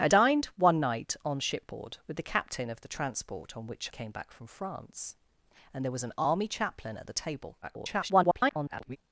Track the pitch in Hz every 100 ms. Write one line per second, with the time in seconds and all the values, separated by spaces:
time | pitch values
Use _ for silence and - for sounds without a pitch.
0 | 151 196 247 294 - - 180 165 135 117
1 | - - 151 139 - - - 110 104 -
2 | - 156 - 208 - - 120 113 - -
3 | 151 - - 95 73 113 113 113 - -
4 | 113 104 - - 113 - 190 156 - -
5 | - - _ _ _ - - 135 131 127
6 | 123 - 135 170 214 - 208 - 113 107
7 | - - 165 143 - - - - - 202
8 | - 190 170 - 262 156 147 104 - 131
9 | _